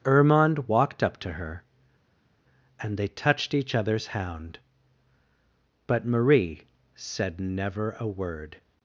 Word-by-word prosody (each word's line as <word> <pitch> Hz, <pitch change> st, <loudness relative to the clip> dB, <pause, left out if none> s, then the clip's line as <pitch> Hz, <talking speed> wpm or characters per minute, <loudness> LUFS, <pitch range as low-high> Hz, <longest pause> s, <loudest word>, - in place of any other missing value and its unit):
Urmand 145 Hz, +1 st, +6 dB
walked 115 Hz, 0 st, +2 dB
up -, -, 0 dB
to -, -, -8 dB
her, 85 Hz, -1 st, -10 dB, 1.2 s
and 105 Hz, -2 st, -5 dB
they 100 Hz, -1 st, -2 dB
touched 145 Hz, +6 st, 0 dB
each 135 Hz, -2 st, -1 dB
other's 110 Hz, -1 st, 0 dB
hound; 85 Hz, -5 st, -8 dB, 1.3 s
but 115 Hz, -1 st, 0 dB
Marie 120 Hz, -, +3 dB, 0.3 s
said 95 Hz, -1 st, -6 dB
never 100 Hz, +3 st, -4 dB
a 115 Hz, -, -4 dB
word. 85 Hz, -7 st, -7 dB
110 Hz, 115 wpm, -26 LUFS, 95-135 Hz, 1.3 s, Urmand